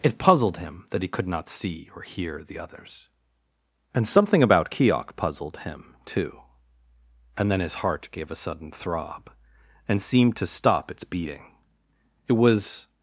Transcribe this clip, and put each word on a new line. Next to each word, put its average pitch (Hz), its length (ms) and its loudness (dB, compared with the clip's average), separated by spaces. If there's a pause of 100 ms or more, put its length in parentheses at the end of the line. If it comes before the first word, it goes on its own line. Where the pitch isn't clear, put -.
It 123 140 2
puzzled 127 400 4
him 85 320 -12
that 98 120 -2
he 95 60 -4
could 92 200 -6
not 85 200 -6
see 87 480 -8
or - 60 -16
hear 78 420 -8
the 85 160 -12
others. - 500 -18 (840)
And 110 140 2
something 202 340 6
about 98 320 4
Keok 95 460 0
puzzled 76 400 -6
him, - 380 -14 (100)
too. - 340 -4 (1000)
And 104 140 0
then 95 100 0
his 85 140 -4
heart - 360 -4
gave 80 200 -10
a 80 40 -8
sudden 78 360 -10
throb 80 580 -8 (580)
and 101 140 0
seemed 123 360 2
to 98 100 -4
stop - 440 0
its - 120 -14
beating. 80 520 -8 (720)
It 127 60 2
was 113 560 2 (140)